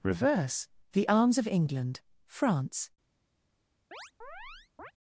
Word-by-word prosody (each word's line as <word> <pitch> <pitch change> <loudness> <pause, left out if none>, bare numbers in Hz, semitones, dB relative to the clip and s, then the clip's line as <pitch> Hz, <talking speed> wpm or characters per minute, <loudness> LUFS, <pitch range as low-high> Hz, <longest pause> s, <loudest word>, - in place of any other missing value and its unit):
Reverse, 95 +8 0 0.3
the 200 +1 +1
arms 235 +5 +5
of 240 - 0
England 140 - -2 0.3
France. 200 - -2
175 Hz, 70 wpm, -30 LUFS, -, 0.3 s, arms